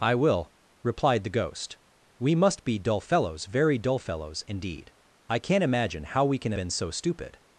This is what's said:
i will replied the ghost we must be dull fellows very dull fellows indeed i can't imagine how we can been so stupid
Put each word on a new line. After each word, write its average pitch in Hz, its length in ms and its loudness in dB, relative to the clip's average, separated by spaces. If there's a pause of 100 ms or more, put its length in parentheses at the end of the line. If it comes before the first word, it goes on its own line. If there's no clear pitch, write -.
i 117 120 4
will 123 360 2 (300)
replied 120 420 2
the 107 60 -4
ghost - 480 -4 (400)
we 135 160 2
must 180 300 2
be 110 160 0
dull 101 220 0
fellows 95 440 0
very 135 320 2
dull 127 220 -2
fellows 78 480 -8
indeed 92 460 -8 (360)
i 117 80 2
can't 185 260 2
imagine 117 420 0
how 135 200 0
we 139 140 0
can 110 140 -2
been 92 160 -4
so 85 220 -4
stupid - 480 -6 (200)